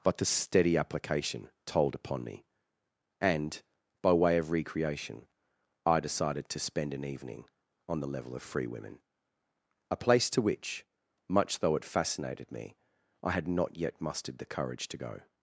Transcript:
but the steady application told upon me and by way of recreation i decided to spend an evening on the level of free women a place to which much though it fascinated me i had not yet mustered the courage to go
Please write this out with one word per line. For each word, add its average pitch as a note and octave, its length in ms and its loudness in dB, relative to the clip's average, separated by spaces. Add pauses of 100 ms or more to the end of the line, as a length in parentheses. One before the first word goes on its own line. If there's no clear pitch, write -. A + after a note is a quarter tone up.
but - 140 4
the - 80 0
steady E2+ 520 4
application D2 720 -4 (160)
told C#2+ 280 2
upon C2 300 -6
me G#1+ 200 -10 (760)
and D#2 420 0 (400)
by F#2 120 6
way E2+ 240 6
of D#2+ 140 0
recreation D2 760 -2 (580)
i E2 140 6
decided D2 500 -2
to D2+ 100 -6
spend D2 340 -2
an C#2 100 -6
evening C2 420 -8 (440)
on E2 120 -2
the C#2 60 -4
level B1+ 280 -6
of B1+ 80 -10
free B1+ 240 -4
women A1 340 -12 (880)
a F#2 60 0
place B2 340 4
to C3 100 2
which - 440 -2 (420)
much G2 320 2
though D#2+ 160 4
it C2 80 -2
fascinated C#2 680 -4
me G#1+ 260 -12 (460)
i F2+ 80 0
had F2 200 0
not F2 300 0
yet E2 220 -4
mustered D2+ 380 -6
the C2 60 -8
courage B1+ 440 -6
to - 100 -10
go A1+ 240 -8 (220)